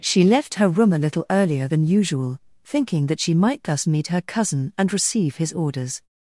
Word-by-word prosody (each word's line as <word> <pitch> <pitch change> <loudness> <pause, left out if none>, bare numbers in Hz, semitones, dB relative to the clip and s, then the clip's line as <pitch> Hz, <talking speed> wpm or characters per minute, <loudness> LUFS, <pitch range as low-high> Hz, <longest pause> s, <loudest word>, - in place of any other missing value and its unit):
She 190 -4 +4
left 250 +11 +3
her 205 +1 +4
room 195 +3 +4
a 160 - 0
little 155 +2 -2
earlier 160 -9 +1
than 155 +3 +1
usual, 155 -9 0 0.3
thinking 230 - -1
that 160 +1 -2
she 170 - +1
might 225 - +1
thus 150 -3 -2
meet 150 -3 0
her 180 +1 -1
cousin 175 -7 -3
and 195 0 +1
receive 185 - 0
his 160 -1 -2
orders. 135 -5 -5
170 Hz, 200 wpm, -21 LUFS, 150-200 Hz, 0.3 s, She